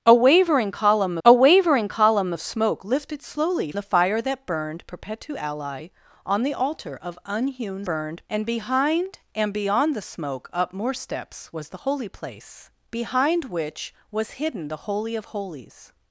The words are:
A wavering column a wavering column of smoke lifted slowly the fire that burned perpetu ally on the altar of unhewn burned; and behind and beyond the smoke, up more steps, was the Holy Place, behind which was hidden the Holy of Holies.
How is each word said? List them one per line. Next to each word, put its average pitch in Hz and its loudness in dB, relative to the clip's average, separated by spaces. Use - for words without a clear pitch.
A 233 10
wavering 262 4
column 208 2
a 240 10
wavering 277 6
column 214 4
of 160 -6
smoke 214 -2
lifted 277 -4
slowly 302 -2
the 202 -4
fire 190 2
that 262 -6
burned 156 -4
perpetu 220 -10
ally 147 -8
on 202 0
the 269 0
altar 254 -4
of 175 -10
unhewn 208 -4
burned; 156 -4
and 214 -2
behind 262 -2
and 214 -2
beyond 208 0
the 208 -6
smoke, 139 -8
up 180 -2
more 226 -4
steps, - -10
was 156 -10
the - -6
Holy 269 -4
Place, - -14
behind 262 0
which 170 -6
was 214 -4
hidden 254 -4
the 151 -10
Holy 220 -4
of 214 -6
Holies. 185 -12